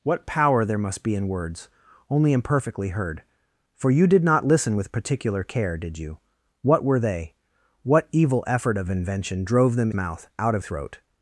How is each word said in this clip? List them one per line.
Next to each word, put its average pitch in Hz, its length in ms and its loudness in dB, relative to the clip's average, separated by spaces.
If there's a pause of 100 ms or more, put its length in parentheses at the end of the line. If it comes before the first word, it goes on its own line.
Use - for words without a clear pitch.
"What 160 220 -2
power 139 400 2
there 104 140 -2
must 98 240 -6
be 113 100 -2
in 101 140 -2
words, 85 420 -6 (400)
only 147 240 2
imperfectly 120 560 -2
heard 87 320 -6 (540)
for 131 160 0
you 160 160 6
did 180 160 6
not 156 220 2
listen 135 320 2
with 101 160 -4
particular 113 500 -4
care, 92 360 -4
did 80 200 -8
you? 78 220 -10 (440)
What 143 200 4
were 135 160 2
they? 90 360 -4 (480)
What 151 280 2
evil 147 340 2
effort 123 320 0
of 92 120 -4
invention 95 560 -2
drove 120 320 4
them 113 160 0
mouth 90 340 -6 (100)
out 113 160 0
of 98 80 -2
throat? 73 400 -8 (220)